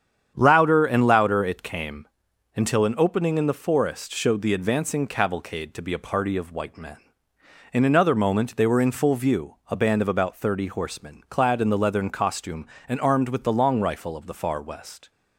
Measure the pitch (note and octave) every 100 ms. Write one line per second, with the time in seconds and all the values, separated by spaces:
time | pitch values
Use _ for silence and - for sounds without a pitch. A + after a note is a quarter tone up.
0 | _ _ _ - C3 D#3 D#3+ D#3 D3+ A#2+
1 | A#2+ A2+ G#2 G2+ F#2+ F2+ - F2 D#2 D2
2 | - _ _ _ _ - A2 A2+ G#2+ B2+
3 | F3 F#3+ E3 D#3 D3 - - D3+ G2 -
4 | - - B2+ A2 A2 G2 F#2 C3 D#3 D3+
5 | C3+ - G2 F2+ - E2+ D#2 - F2 E2+
6 | - G2+ G2 F#2+ E2+ D#2+ D#2 - D#2 D2
7 | _ _ _ _ _ - - B2 C3+ D#3
8 | F3+ A#2 G2 G2 A#2+ - A2+ B2 B2+ -
9 | D3 B2+ C3+ G#2 D2 _ _ G2+ A2 G#2+
10 | G2+ F#2+ F#2 - A2 G2 F#2+ G2+ E2 -
11 | - - _ - B2+ A#2+ A2 G2+ G#2 G2+
12 | G2 - G2 - - E2 D#2+ - - B2+
13 | C#3 C3+ B2+ B2+ A#2+ A2+ C3+ B2 F#2+ D2+
14 | F2 D#2+ F2 E2 F2 D2+ D2+ D2 - -
15 | - _ _